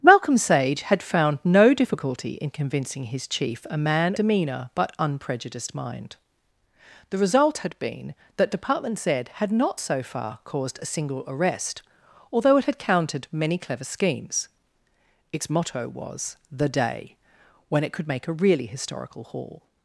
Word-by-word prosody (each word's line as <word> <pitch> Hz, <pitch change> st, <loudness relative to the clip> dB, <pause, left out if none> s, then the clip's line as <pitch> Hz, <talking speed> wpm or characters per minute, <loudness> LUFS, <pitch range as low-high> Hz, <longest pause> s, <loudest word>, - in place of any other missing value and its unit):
Malcolm 365 Hz, -5 st, +10 dB
Sage 145 Hz, -, +4 dB
had 200 Hz, -2 st, +2 dB
found 150 Hz, -4 st, +2 dB
no 205 Hz, +9 st, +9 dB
difficulty 215 Hz, -, -2 dB
in 150 Hz, -, -3 dB
convincing 135 Hz, -2 st, -4 dB
his 130 Hz, +2 st, -7 dB
chief, 120 Hz, -5 st, -3 dB
a 155 Hz, -, -4 dB
man 155 Hz, +4 st, +2 dB
demeanour, 175 Hz, -13 st, 0 dB
but 180 Hz, -, -1 dB
unprejudiced 125 Hz, -5 st, -4 dB
mind. -, -, -9 dB, 0.9 s
The 195 Hz, -, -4 dB
result 265 Hz, +10 st, +4 dB
had -, -, -7 dB
been -, -, -7 dB, 0.2 s
that -, -, +2 dB
Department 250 Hz, -6 st, -2 dB
Z 125 Hz, -, 0 dB
had 210 Hz, -1 st, -2 dB
not 265 Hz, +10 st, +1 dB
so 130 Hz, -, -2 dB
far 110 Hz, -2 st, -8 dB
caused 130 Hz, -3 st, -5 dB
a 160 Hz, -, -7 dB
single 145 Hz, -5 st, -4 dB
arrest, 175 Hz, +7 st, -2 dB, 0.5 s
although 270 Hz, +3 st, +6 dB
it 275 Hz, -, +3 dB
had 290 Hz, -, -1 dB
countered 160 Hz, -8 st, 0 dB
many 160 Hz, +2 st, 0 dB
clever 135 Hz, -7 st, -7 dB
schemes. 170 Hz, -, -1 dB, 0.9 s
Its 160 Hz, -, -4 dB
motto 150 Hz, -7 st, -2 dB
was -, -, -8 dB
"The 145 Hz, +2 st, 0 dB
Day" -, -, -2 dB, 0.5 s
when 150 Hz, 0 st, +2 dB
it 150 Hz, -, -4 dB
could 185 Hz, -4 st, -6 dB
make 130 Hz, -4 st, -4 dB
a 165 Hz, -, -2 dB
really 165 Hz, -7 st, +3 dB
historical 135 Hz, +3 st, -9 dB
haul. 65 Hz, -, -12 dB
155 Hz, 155 wpm, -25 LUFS, 135-200 Hz, 0.9 s, Malcolm